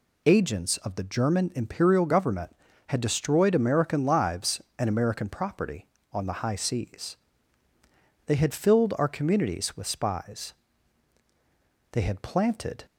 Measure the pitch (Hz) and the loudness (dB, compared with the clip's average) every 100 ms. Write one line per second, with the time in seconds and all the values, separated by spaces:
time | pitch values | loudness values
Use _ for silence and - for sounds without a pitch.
0 | _ _ 147 208 180 101 85 - 104 92 | _ _ 4 6 4 -4 -4 -6 -6 -8
1 | 95 - 131 180 180 135 113 - 175 190 | -6 0 2 2 -2 -4 -8 2 4 4
2 | 165 180 165 92 85 _ _ _ - 131 | 4 2 2 -4 -6 _ _ _ -4 -2
3 | 113 - - 151 196 175 120 147 160 147 | -2 -4 2 4 4 2 2 2 0 0
4 | 131 160 92 87 - - - - 117 107 | 2 2 2 -2 -6 -6 -10 -4 0 2
5 | 117 110 101 - 190 - - 69 _ _ | 0 -2 -6 -6 -8 -6 -8 -8 _ _
6 | _ 104 95 87 117 101 - 123 - - | _ -6 -4 -4 -4 -4 -4 -4 -6 -12
7 | - - _ _ _ _ _ _ _ _ | -16 -16 _ _ _ _ _ _ _ _
8 | _ _ - 143 156 - 202 220 226 - | _ _ -2 2 2 2 4 6 4 0
9 | 143 - 147 208 123 87 - - 101 - | -2 -2 0 0 0 -4 -6 -8 -10 -4
10 | 110 90 - 107 - _ _ _ _ _ | -4 -4 -10 -14 -14 _ _ _ _ _
11 | _ _ _ _ _ _ _ _ _ 123 | _ _ _ _ _ _ _ _ _ -2
12 | 101 98 - 180 220 220 - - - | -2 -4 -2 0 0 -2 -8 -10 -16